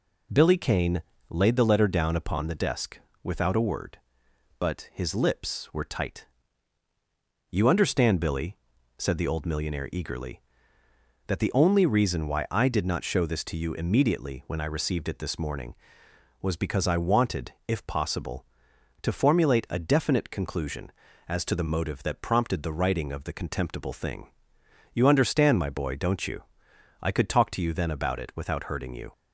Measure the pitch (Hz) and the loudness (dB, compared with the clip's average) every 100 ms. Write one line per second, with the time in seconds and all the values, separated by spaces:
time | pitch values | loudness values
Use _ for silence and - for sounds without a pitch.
0 | _ _ _ 104 165 185 - 95 87 87 | _ _ _ 4 6 4 2 2 2 0
1 | - _ _ 85 101 120 113 104 104 92 | -4 _ _ 2 2 4 4 6 4 2
2 | 80 82 - 71 80 82 80 - - - | 0 0 -2 -4 -4 -2 -4 -4 -10 -14
3 | _ _ 90 85 90 104 117 67 50 - | _ _ -8 -2 0 0 0 -4 -8 -18
4 | _ _ _ _ _ _ 85 73 - - | _ _ _ _ _ _ -4 -4 -10 -6
5 | 87 98 156 - - - - 76 - - | -4 0 0 -2 -8 -10 -8 -8 -8 -6
6 | 69 - - _ _ _ _ _ _ _ | -8 -8 -20 _ _ _ _ _ _ _
7 | _ _ _ _ _ 90 113 202 190 - | _ _ _ _ _ 2 4 4 2 4
8 | 120 90 78 67 85 - _ _ _ _ | 4 4 0 -2 -6 -12 _ _ _ _
9 | - 85 80 80 82 76 78 73 67 90 | -4 -2 0 -2 -2 -2 -2 -4 -6 -6
10 | 80 62 64 - _ _ _ _ _ _ | -6 -8 -10 -14 _ _ _ _ _ _
11 | _ _ - 98 107 135 170 202 170 107 | _ _ -6 -2 2 4 6 6 4 4
12 | 101 85 76 73 - 98 131 113 90 85 | 4 0 -2 -4 -2 0 2 2 0 -2
13 | - 98 80 80 - 85 82 - 85 113 | 0 0 0 -4 -6 -4 -4 -2 0 2
14 | 135 82 65 65 - 80 78 76 - 87 | 2 0 -6 -10 -6 -4 -4 -4 -4 -4
15 | 80 78 73 - 78 71 60 - _ - | -4 -6 -8 -6 -6 -6 -8 -14 _ -20
16 | - _ _ _ 95 87 95 101 90 87 | -20 _ _ _ -4 -2 -2 0 0 0
17 | 85 107 123 73 60 _ - 113 - 80 | 2 2 2 -2 -8 _ -6 -6 -4 -4
18 | 76 - 67 64 _ _ _ _ _ _ | -2 -4 -6 -10 _ _ _ _ _ _
19 | - - 139 170 156 120 - 90 82 151 | -4 2 4 4 4 2 0 -6 0 0
20 | - 127 - - 95 92 73 57 50 _ | 2 0 0 -6 -4 -4 -4 -8 -12 _
21 | _ _ - 90 - 85 80 80 76 71 | _ _ -6 -6 -2 -2 0 -2 -2 -4
22 | 78 73 - 117 117 85 82 78 92 85 | -6 -8 0 0 2 -4 -4 0 0 0
23 | 71 69 73 - 82 - 87 76 67 - | -4 -6 -8 -8 -6 -4 -4 -4 -8 -6
24 | 76 50 53 _ _ _ _ _ _ 120 | -8 -8 -14 _ _ _ _ _ _ 4
25 | 131 143 123 - 147 107 73 69 67 67 | 6 6 4 4 4 4 0 -4 -4 -2
26 | 87 98 - 52 - _ _ _ _ _ | -2 -2 -4 -8 -12 _ _ _ _ _
27 | 95 - 104 127 117 - 82 82 85 73 | -2 0 2 2 2 0 -2 0 -2 -2
28 | 71 64 62 - - 76 - 73 65 60 | -4 -4 -8 -8 -4 -6 -4 -8 -6 -10
29 | 55 _ _ | -12 _ _